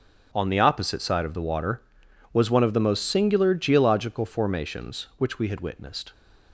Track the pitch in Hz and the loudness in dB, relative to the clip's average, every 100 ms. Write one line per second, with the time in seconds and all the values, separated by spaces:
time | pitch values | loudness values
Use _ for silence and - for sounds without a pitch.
0 | _ _ _ 104 95 95 127 - 92 - | _ _ _ -2 0 4 4 4 -6 -4
1 | - 90 80 87 80 80 82 117 _ _ | -2 -2 -2 -4 -4 -2 -2 -4 _ _
2 | - _ - 117 110 123 117 110 107 101 | -20 _ -2 0 4 4 4 2 0 0
3 | - 190 208 202 190 185 - 143 123 107 | 0 0 2 2 2 0 2 4 4 2
4 | 113 - 113 - 104 90 73 - 60 - | -2 -6 -6 -2 -2 -2 -4 -8 -10 -12
5 | - _ 127 - 107 101 85 - 65 - | -14 _ -6 -2 -4 -4 -8 -10 -12 -12
6 | - _ _ - _ | -14 _ _ -20 _